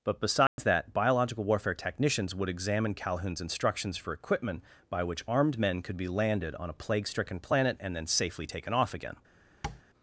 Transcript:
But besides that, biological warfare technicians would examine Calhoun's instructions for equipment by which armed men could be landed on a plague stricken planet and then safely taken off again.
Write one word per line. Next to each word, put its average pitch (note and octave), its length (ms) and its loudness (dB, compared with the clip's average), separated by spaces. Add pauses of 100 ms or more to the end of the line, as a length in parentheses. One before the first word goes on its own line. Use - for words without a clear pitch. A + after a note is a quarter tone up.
But G#2+ 160 0
besides - 440 2
that, F2+ 300 2
biological A#2 500 2
warfare G2+ 320 2
technicians G2+ 580 0
would F#2 160 0
examine G2+ 460 0
Calhoun's F2+ 460 -2
instructions G2 560 0
for - 160 -6
equipment F#2+ 500 -2 (260)
by F2+ 140 0
which F2 240 -2
armed C3+ 320 2
men F#2 220 2
could F#2 160 -6
be F#2 100 -2
landed F#2+ 480 0
on E2+ 140 -6
a D#2+ 40 -8
plague G#2+ 340 -2
stricken G2 320 -4
planet C3 420 2
and F#2 140 -4
then D#2+ 120 -4
safely E2+ 400 0
taken E2+ 280 -6
off B2 200 0
again. - 240 -10 (840)